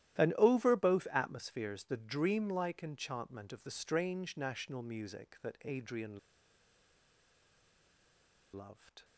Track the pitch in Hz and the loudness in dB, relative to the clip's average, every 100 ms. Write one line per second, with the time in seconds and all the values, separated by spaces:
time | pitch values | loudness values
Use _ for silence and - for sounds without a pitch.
0 | _ - 165 165 214 247 247 233 180 185 | _ 4 4 8 8 8 6 6 6 4
1 | - 139 - 135 - 127 107 101 - 117 | 2 0 0 -6 -8 -4 -4 -6 -6 -6
2 | 110 143 170 214 208 185 175 175 160 143 | -4 0 2 2 0 -2 -2 -4 -10 -8
3 | - 123 - 120 101 - - - - 156 | -6 -6 -6 -10 -10 -10 -10 -10 0 0
4 | 180 185 180 - 135 123 - 131 120 113 | 0 -4 -6 -4 -4 -4 -8 -8 -6 -6
5 | 104 101 107 - 120 - - 135 110 117 | -6 -10 -14 -10 -10 -8 -6 -6 -4 -6
6 | 110 101 _ _ _ _ _ _ _ _ | -6 -10 _ _ _ _ _ _ _ _
7 | _ _ _ _ _ _ _ _ _ _ | _ _ _ _ _ _ _ _ _ _
8 | _ _ _ _ _ 98 101 101 - - | _ _ _ _ _ -14 -14 -18 -20 -20
9 | - | -20